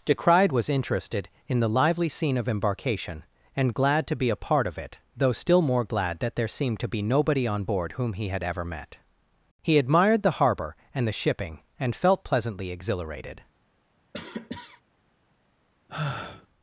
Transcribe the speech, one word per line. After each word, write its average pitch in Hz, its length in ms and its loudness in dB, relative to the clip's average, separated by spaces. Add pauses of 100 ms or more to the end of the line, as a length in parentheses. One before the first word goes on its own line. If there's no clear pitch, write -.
Decried 170 480 4
was 127 160 0
interested 117 600 -2 (180)
in 123 120 0
the 117 100 2
lively 156 400 2
scene 143 260 0
of 120 140 -2
embarkation, 101 720 -2 (320)
and 131 180 0
glad 143 340 2
to 156 80 -2
be 123 140 0
a 107 60 2
part 139 300 0
of 87 140 -4
it, 73 180 -12 (180)
though 127 160 2
still 175 300 2
more 127 220 2
glad 92 360 -2
that 120 160 -4
there 117 120 0
seemed 120 320 -2
to 117 80 -4
be 104 160 -4
nobody 135 420 2
on 104 200 -2
board 90 300 -2
whom 120 220 -4
he 98 140 -6
had 92 160 -4
ever 87 200 -4
met. 82 340 -10 (680)
He 156 160 4
admired 180 420 4
the 165 160 2
harbour, 95 400 2 (180)
and 123 140 0
the 104 60 -2
shipping, 92 480 -2 (180)
and 123 160 -2
felt 185 300 2
pleasantly 101 460 -2
exhilarated. 87 720 -6 (3250)